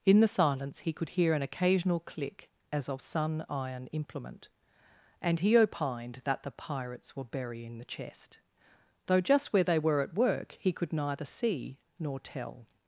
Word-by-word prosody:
In 195 +1 +9
the 225 - +9
silence 140 - +1
he 165 - -2
could 160 -1 -5
hear 170 -3 +3
an 145 - 0
occasional 180 +3 +2
click 155 -4 -8 0.2
as 145 -2 -2
of 135 -1 -4
sun 155 0 -2
iron 130 -2 -5
implement, 145 - -7 0.7
and 170 -1 +1
he 210 +5 +7
opined 130 - +2
that 135 0 -1
the 140 - -6
pirates 125 -5 -7
were 135 - -5
burying 115 -2 -7
the 120 - -12
chest, - - -10 0.7
though 185 0 +5
just 280 +8 +4
where 190 -3 +6
they 170 -3 +4
were 155 -2 +3
at 140 - -4
work 245 +4 +1
he 185 - +2
could 170 -2 -4
neither 145 -1 -1
see 155 - -3 0.2
nor 140 -5 -4
tell. 125 -4 -9
150 Hz, 170 wpm, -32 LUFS, 135-175 Hz, 0.7 s, In